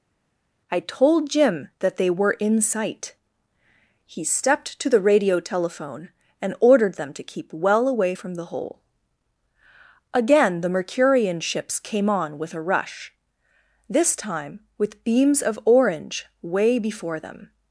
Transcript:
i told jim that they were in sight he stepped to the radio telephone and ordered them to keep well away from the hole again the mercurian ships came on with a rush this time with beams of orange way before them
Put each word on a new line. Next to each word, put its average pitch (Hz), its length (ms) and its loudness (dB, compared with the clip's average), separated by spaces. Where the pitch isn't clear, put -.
i 180 100 -2
told 294 500 2
jim 220 380 2
that 185 160 -2
they 185 140 2
were 196 220 2
in 214 300 0
sight - 540 -6
he - 180 -12
stepped - 540 -2
to - 100 -4
the 233 120 4
radio 190 380 4
telephone 170 720 -6
and 196 180 -6
ordered 226 360 6
them 147 180 -8
to - 100 -14
keep - 300 -14
well 196 340 2
away 208 280 0
from 185 240 -10
the 170 100 -10
hole - 340 -10
again 233 460 4
the 175 100 -2
mercurian 196 680 0
ships - 400 -6
came 202 280 -2
on 160 300 -2
with 160 160 -8
a 165 80 -8
rush - 500 -4
this 330 240 2
time 165 460 -8
with 208 260 -4
beams 277 380 2
of 220 220 -4
orange 226 600 2
way 208 360 0
before 196 400 -6
them - 320 -16